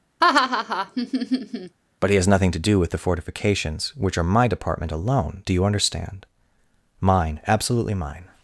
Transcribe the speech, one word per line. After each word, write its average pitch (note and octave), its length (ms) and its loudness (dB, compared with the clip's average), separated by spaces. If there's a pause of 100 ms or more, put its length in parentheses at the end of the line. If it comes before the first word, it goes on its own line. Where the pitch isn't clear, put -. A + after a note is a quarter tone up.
(2000)
But F#2+ 100 2
he G2+ 60 6
has F#2 120 4
nothing F#2+ 240 4
to E2 80 -4
do G#2 200 4
with E2+ 120 0
the F#2 60 -4
fortifications, - 960 -4
which F#2+ 220 -2
are E2+ 60 0
my A2+ 240 4
department - 440 -4
alone; F#2+ 540 -2
do F#2+ 80 0
you F2+ 120 2
understand? F#2+ 600 -4 (760)
mine, F2 460 2
absolutely G#2+ 460 0
mine." E2 360 -8 (140)